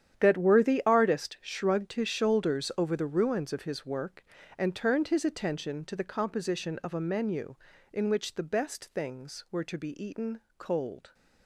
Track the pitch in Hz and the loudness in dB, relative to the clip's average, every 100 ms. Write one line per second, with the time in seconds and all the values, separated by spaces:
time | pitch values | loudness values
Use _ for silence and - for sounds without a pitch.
0 | _ _ 202 190 185 214 226 269 220 226 | _ _ 6 6 6 8 6 4 4 6
1 | 220 147 - - - - 196 196 202 - | 6 2 -2 -14 -12 -2 2 2 0 -4
2 | 220 - 220 220 180 139 139 - 165 165 | -4 0 2 4 2 0 -2 -2 0 0
3 | 151 156 240 226 143 143 156 143 135 135 | 0 2 2 0 -4 -6 -6 -8 -4 -4
4 | 160 - _ - - - 185 185 226 269 | -4 -10 _ -20 -20 -4 -2 0 0 2
5 | 302 320 311 - 190 151 156 147 156 190 | 2 0 0 -2 -4 -2 -4 -6 -6 -6
6 | 185 - 208 226 185 175 170 160 175 165 | -6 -2 -2 -2 -2 -4 -4 -6 -6 -4
7 | 165 196 226 160 - - - - _ - | -2 -2 -2 -4 -6 -14 -20 -20 _ -4
8 | 208 208 - - 160 214 294 - - - | 0 0 -2 -6 -2 -2 -2 -8 -8 -6
9 | 139 131 135 - - 175 165 160 156 - | -6 -8 -14 -16 -6 -4 -4 -6 -8 -8
10 | 202 190 226 226 _ _ - 170 127 92 | -10 -6 -6 -8 _ _ -2 -2 -2 -8
11 | - _ _ _ | -18 _ _ _